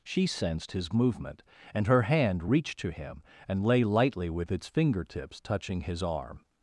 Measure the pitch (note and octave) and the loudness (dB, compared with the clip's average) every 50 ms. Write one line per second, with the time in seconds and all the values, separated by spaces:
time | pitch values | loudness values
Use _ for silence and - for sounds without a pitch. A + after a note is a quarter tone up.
0 | _ - - F3+ F#3+ F3 - - G#2 E2+ D#2+ D#2+ - - - F#2+ E2+ D#2+ - A2+ | _ -2 0 2 2 2 0 -2 -2 -2 -2 -4 -6 -6 -6 -6 -4 0 2 2
1 | A#2+ B2 A2+ - - - D2 - - _ - - - - - G#2+ G2+ G2+ C3 B2+ | 2 2 0 -2 -8 -10 -12 -14 -20 _ -20 -20 -20 -6 -4 -2 4 6 6 6
2 | A2+ G2 D3+ E3 C3+ G#2 F#2 F2 E2 F2 B2+ E3 D3 - - - - F#2 D#2+ - | 6 4 2 2 4 2 0 0 0 2 2 2 2 -2 -10 -6 -6 -6 -6 -6
3 | D2+ - - C#2 - - - - - - F#2+ F#2+ G2 A2+ B2 B2+ A#2+ G#2 G#2 A2 | -10 -12 -12 -16 -18 -20 -20 -18 -6 -4 -2 0 2 4 4 4 4 4 4 4
4 | B2+ C#3 - F#2 F2 E2+ E2 E2+ F2 - F#2+ F2+ - - _ D#3 D#3+ D3+ A2+ F#2 | 4 2 0 -2 -4 -2 -2 -4 -2 -2 -4 -4 -4 -2 _ 2 2 4 2 0
5 | E2 - - - - - - - _ - G#2+ F#2+ - - F#2+ F2+ D#2 - F2 E2+ | -4 -6 -8 -10 -10 -10 -16 -18 _ -4 -4 -4 -2 -4 -6 -4 -4 -4 -4 -2
6 | F#2 E2+ D#2+ D2 B1+ A#1 - D2+ _ _ _ _ | -2 -2 -2 -4 -6 -8 -14 -18 _ _ _ _